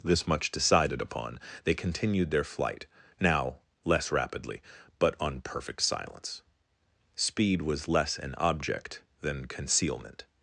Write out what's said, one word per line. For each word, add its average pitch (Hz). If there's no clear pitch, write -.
This 85
much 78
decided 73
upon, 58
they 82
continued 90
their 73
flight, -
now 73
less 80
rapidly, -
but 82
on 69
perfect -
silence. -
Speed 98
was 76
less 80
an 69
object -
than 71
concealment. 65